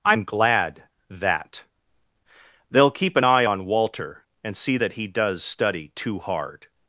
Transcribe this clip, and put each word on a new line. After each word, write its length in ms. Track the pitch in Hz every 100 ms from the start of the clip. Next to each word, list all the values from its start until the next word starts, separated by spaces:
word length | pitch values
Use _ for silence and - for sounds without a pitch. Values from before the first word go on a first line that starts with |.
"I'm 200 | 104 110
glad 600 | 101 107 117 113 85 - - _ _
that. 540 | 92 95 80 - - _ _ _ _ _ _ _ - - _ _
They'll 220 | 127 139
keep 240 | - 190
an 100 | 175
eye 220 | 127 127
on 220 | 117 98
Walter 580 | 92 107 110 - 73 - _ _
and 140 | 110 98
see 200 | -
that 180 | 131 107
he 140 | - 107
does 380 | 113 107 90
study 480 | - - 107 87 76
too 240 | - 120 95
hard. 480 | - 85 71 - - _